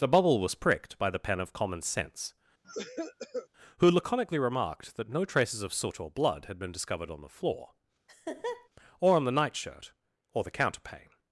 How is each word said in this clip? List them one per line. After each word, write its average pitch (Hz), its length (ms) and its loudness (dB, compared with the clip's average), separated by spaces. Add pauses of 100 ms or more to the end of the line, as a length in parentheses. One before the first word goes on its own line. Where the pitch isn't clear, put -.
The 135 160 6
bubble 170 220 6
was 92 160 2
pricked - 420 0
by 98 140 0
the 92 80 -4
pen 95 200 -2
of 92 140 -6
"Common 90 300 -4
Sense," - 500 -6 (1400)
who 175 120 8
laconically 175 480 2
remarked 123 600 -2
that 110 100 -6
no 143 160 -4
traces 117 400 0
of 95 100 -6
soot - 280 -4
or 80 100 -8
blood 117 360 0
had 95 120 -10
been 90 140 -8
discovered 85 360 -6
on 78 120 -10
the 71 80 -18
floor, - 400 -4 (1300)
or 180 160 6
on 147 80 2
the 127 140 2
nightshirt, - 540 -4 (400)
or 107 100 0
the - 80 -6
counterpane. - 580 -4 (240)